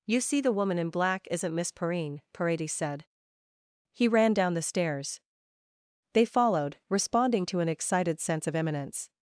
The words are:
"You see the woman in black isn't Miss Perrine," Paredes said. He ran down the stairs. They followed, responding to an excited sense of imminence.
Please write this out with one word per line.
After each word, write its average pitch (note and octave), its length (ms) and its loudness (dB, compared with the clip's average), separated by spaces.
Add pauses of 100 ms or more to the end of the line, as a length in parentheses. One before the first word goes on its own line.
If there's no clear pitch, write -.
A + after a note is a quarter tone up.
"You A#3 160 0
see C#4+ 200 0
the C4 100 2
woman G3 260 0
in E3+ 120 0
black F#3 400 -2
isn't E3+ 260 -4
Miss F3 160 -2
Perrine," E3 500 -4 (120)
Paredes E3 400 -2
said. D3 320 -6 (880)
He A#3+ 160 2
ran A3 260 4
down F#3 200 2
the E3 80 -2
stairs. D#3 580 -4 (960)
They A3+ 120 6
followed, F#3 520 2 (120)
responding A3+ 560 2
to F3+ 140 -2
an E3 80 2
excited E3+ 520 0
sense D#3+ 280 -2
of D3+ 80 -4
imminence. D3+ 540 -4 (200)